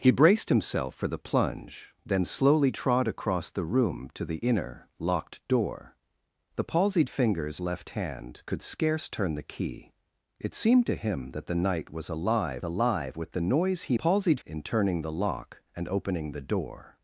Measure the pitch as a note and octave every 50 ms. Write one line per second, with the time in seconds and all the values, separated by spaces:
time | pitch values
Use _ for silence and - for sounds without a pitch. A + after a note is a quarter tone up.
0 | - B2+ A2+ G#2 D3 E3+ G#3+ G#3+ - - C#3+ A2 - - - F2+ C2+ C2 - -
1 | - D#2 D#2+ D#2 _ - - C3 G2+ C#2 A#1 G#1+ A#1+ - - - - - _ _
2 | _ - G2 F#2+ F2+ - - - C3 C#3 D3+ D#3 C#3+ C3+ A2 - - C#3 B2 B2+
3 | B2+ A2+ G2 - - G#2+ F#2+ F2 F2 - _ G2+ F2 D#2+ G#2 C3 B2 F2+ C2+ A#1
4 | C2 C2+ _ - F2 D#2 E2 - - B2 A#2+ F#2+ C2 B1 B1 - - _ _ _
5 | E2 F2+ F2+ D#2+ - - - - _ - B2+ B2 G#2 C#2 A1 - - - _ _
6 | _ _ _ _ _ _ _ _ _ _ _ - G#2+ - - E3 F#3+ G#3 F#3 F#3
7 | D3 - - - B2+ A2+ G2 E2 D2+ D2+ D2+ - F2 F2 F2+ - - - - G#2+
8 | F#2 D#2 C2+ A#1 A1 B1 - - _ - F#2 E2 - - - - D#3 D#3 D#3 D#3
9 | - - - - G2+ E2+ D#2 D2 C#2+ - - - F#2+ D2 A#1 A1 A1 - _ _
10 | _ _ _ _ _ _ _ _ - G2+ - - - A3 B3 B3+ A#3+ - G2 D2+
11 | - A2 F2+ C#2 B1+ B1+ - D#2 D2 - F2 E2+ F2+ G2 F#2 E2 D2+ - - D#2+
12 | D#2+ - E2 D#2+ E2+ G#2+ A#2 A2+ F2+ D2+ C2 B1+ - E2+ E2+ G2 A#2 B2 G#2 E2+
13 | C#2+ C2+ C2+ D#2 E2 - - F2 E2+ F2+ A#2+ D#3 F3+ F#3+ F#3+ F3 - - B2+ A2+
14 | - E3 F#3+ G#3 F#3+ F#3 D3 - - - D#2 D#2 D2 - - A2 G2+ G2 F2+ E2
15 | D2+ D#2+ D#2 E2+ G2+ G2 C#2 A#1 A#1 _ - - _ _ _ F2 F2 - F#2+ G2
16 | - G2+ F#2 E2+ D2+ D2+ C#2+ C#2+ C#2 C#2 G#2+ G2 D#2 A#1 G#1+ - - - _ _